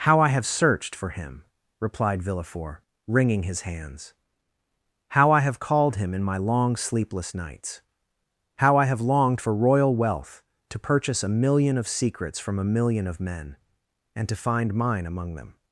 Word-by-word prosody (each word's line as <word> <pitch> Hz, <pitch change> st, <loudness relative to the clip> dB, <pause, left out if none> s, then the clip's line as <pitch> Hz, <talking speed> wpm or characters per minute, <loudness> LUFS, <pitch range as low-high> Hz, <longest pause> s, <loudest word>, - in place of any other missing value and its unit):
"How 155 Hz, 0 st, +8 dB
I 155 Hz, -1 st, +6 dB
have 135 Hz, -5 st, 0 dB
searched -, -, +1 dB
for -, -, -7 dB
him," 70 Hz, -5 st, -12 dB, 0.3 s
replied 105 Hz, -3 st, -2 dB
Villefort, 85 Hz, -4 st, -8 dB, 0.2 s
wringing 115 Hz, -3 st, +2 dB
his 90 Hz, 0 st, -5 dB
hands; 80 Hz, -5 st, -12 dB, 1.0 s
"how 140 Hz, +2 st, +6 dB
I 155 Hz, -1 st, +7 dB
have 140 Hz, -4 st, -1 dB
called 145 Hz, -6 st, +2 dB
him 95 Hz, -3 st, -3 dB
in 95 Hz, +1 st, -3 dB
my 95 Hz, -1 st, -2 dB
long 120 Hz, +4 st, 0 dB
sleepless 105 Hz, -7 st, -4 dB
nights; 85 Hz, -8 st, -10 dB, 0.8 s
how 140 Hz, +1 st, +6 dB
I 140 Hz, -, +5 dB
have 130 Hz, -4 st, -1 dB
longed 130 Hz, -1 st, +2 dB
for 110 Hz, -2 st, -1 dB
royal 130 Hz, +3 st, +4 dB
wealth 110 Hz, -, -3 dB, 0.3 s
to -, -, -8 dB
purchase 135 Hz, -3 st, 0 dB
a 100 Hz, +2 st, -1 dB
million 140 Hz, +2 st, +3 dB
of 115 Hz, -, -4 dB
secrets 120 Hz, -3 st, -3 dB
from 100 Hz, -1 st, -5 dB
a 100 Hz, +1 st, -2 dB
million 115 Hz, -3 st, 0 dB
of 85 Hz, -2 st, -9 dB
men, 85 Hz, -6 st, -9 dB, 0.6 s
and 110 Hz, -2 st, -5 dB
to 110 Hz, -, -3 dB
find 115 Hz, -1 st, -1 dB
mine 110 Hz, -6 st, -2 dB
among 85 Hz, 0 st, -8 dB
them! 80 Hz, -, -17 dB
110 Hz, 170 wpm, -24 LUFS, 95-130 Hz, 1.0 s, How